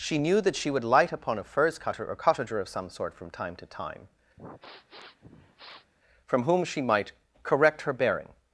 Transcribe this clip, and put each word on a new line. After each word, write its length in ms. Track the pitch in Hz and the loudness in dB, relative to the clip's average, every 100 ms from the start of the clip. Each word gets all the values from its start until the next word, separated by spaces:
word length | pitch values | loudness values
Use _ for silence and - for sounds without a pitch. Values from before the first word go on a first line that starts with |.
She 160 | - | 0
knew 260 | 156 147 202 | 0 4 4
that 120 | 196 | 2
she 160 | - 151 | 0 -2
would 140 | 135 | -2
light 260 | 117 131 170 | 4 4 4
upon 280 | 156 - 110 | -2 -4 -4
a 40 | |
furze 340 | 92 - 160 160 | -2 2 2 0
cutter 320 | 113 98 - | -6 -6 -8
or 60 | |
cottager 460 | 101 - 151 117 110 | 0 2 2 -2 -4
of 100 | 92 | -4
some 220 | 104 92 | -6 -8
sort 240 | - 90 | -8 -8
from 160 | - 87 | -8 -16
time 240 | - 92 | -10 -10
to 100 | 85 | -10
time, 440 | 76 - 80 - 101 _ _ - - - - - _ - - _ - - - _ - - _ _ _ _ - | -16 -10 -10 -10 -20 _ _ -20 -20 -18 -20 -20 _ -20 -20 _ -20 -20 -20 _ -20 -20 _ _ _ _ -2
from 160 | 127 | 0
whom 200 | 123 180 | 2 0
she 200 | 170 - | 0 -4
might 300 | 123 104 98 _ _ _ | 2 0 0 _ _ _
correct 380 | - 139 151 - | -2 4 4 4
her 140 | - | -6
bearing. 340 | 131 123 85 - - _ | 0 0 0 -6 -20 _